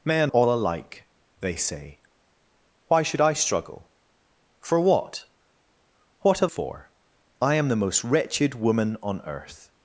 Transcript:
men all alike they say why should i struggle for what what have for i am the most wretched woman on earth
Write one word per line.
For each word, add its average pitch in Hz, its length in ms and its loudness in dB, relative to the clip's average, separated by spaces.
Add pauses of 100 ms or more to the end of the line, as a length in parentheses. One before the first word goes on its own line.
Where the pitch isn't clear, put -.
men 160 280 2
all 120 260 4
alike 92 540 -2 (340)
they 90 160 -4
say 73 420 -8 (880)
why 165 160 4
should 151 180 -2
i 156 120 4
struggle - 580 -4 (680)
for - 180 0
what 170 460 0 (960)
what 196 200 2
have 185 120 2
for - 460 -8 (480)
i 139 160 2
am 151 140 0
the 110 140 2
most 95 200 -2
wretched 139 520 0
woman 110 480 0
on 101 180 -4
earth - 500 -12 (140)